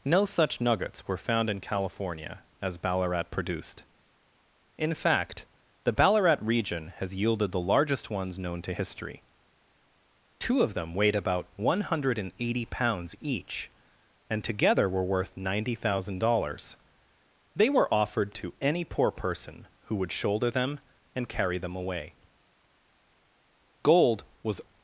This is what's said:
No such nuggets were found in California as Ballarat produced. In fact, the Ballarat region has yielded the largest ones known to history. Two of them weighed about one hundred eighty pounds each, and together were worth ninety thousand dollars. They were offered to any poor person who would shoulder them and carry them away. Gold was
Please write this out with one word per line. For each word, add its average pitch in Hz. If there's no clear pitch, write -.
No 175
such -
nuggets 117
were 92
found 113
in 101
California 95
as 90
Ballarat 90
produced. 87
In 160
fact, 123
the 117
Ballarat 175
region 107
has 95
yielded 104
the 92
largest 127
ones 92
known 87
to 92
history. 87
Two 262
of 117
them 85
weighed 101
about 92
one 147
hundred 135
eighty 120
pounds 98
each, -
and 110
together 120
were 92
worth 92
ninety 104
thousand 98
dollars. 104
They 214
were 269
offered 107
to -
any 160
poor 127
person -
who -
would 95
shoulder 110
them 135
and 127
carry 92
them 90
away. 90
Gold 147
was 107